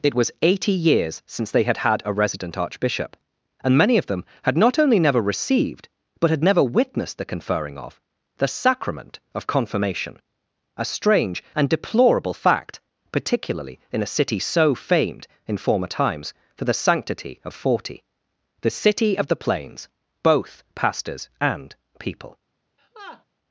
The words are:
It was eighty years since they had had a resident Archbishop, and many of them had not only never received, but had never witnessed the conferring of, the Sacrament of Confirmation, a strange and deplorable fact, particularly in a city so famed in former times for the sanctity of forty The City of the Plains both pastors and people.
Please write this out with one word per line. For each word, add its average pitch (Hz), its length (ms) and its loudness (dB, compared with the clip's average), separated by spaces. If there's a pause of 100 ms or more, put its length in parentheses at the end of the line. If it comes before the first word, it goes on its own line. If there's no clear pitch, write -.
It - 120 0
was 120 180 0 (100)
eighty 190 300 2
years 135 540 2
since - 260 -6
they 117 120 4
had 113 140 0
had 110 280 0
a 107 80 -2
resident 101 440 -2
Archbishop, - 600 -6 (440)
and 131 140 4
many 214 220 4
of 151 80 0
them 92 180 -2 (200)
had 131 120 2
not 233 240 4
only 269 180 6
never 143 220 4
received, 101 720 0 (320)
but 160 80 4
had 151 120 0
never 180 220 4
witnessed 127 540 -2
the - 80 -4
conferring 78 520 -4
of, - 220 -14 (380)
the 135 100 0
Sacrament - 720 -4 (140)
of 104 120 -6
Confirmation, 101 680 -2 (600)
a 110 80 -4
strange 143 580 0 (120)
and 143 120 2
deplorable 160 680 2
fact, - 440 0 (340)
particularly 90 680 -4 (120)
in 107 120 -2
a - 100 -6
city 113 260 0
so 156 360 2
famed 104 520 -2 (200)
in 107 80 -2
former 95 320 0
times 90 460 -4 (240)
for 127 80 -4
the 120 80 2
sanctity - 720 -2
of 90 80 -10
forty - 500 -4 (580)
The 156 80 0
City 208 480 0
of 147 100 -2
the 165 100 -2
Plains 73 500 -6 (340)
both 156 420 0 (100)
pastors - 560 -6 (100)
and 87 360 -4 (240)
people. - 360 -10 (1160)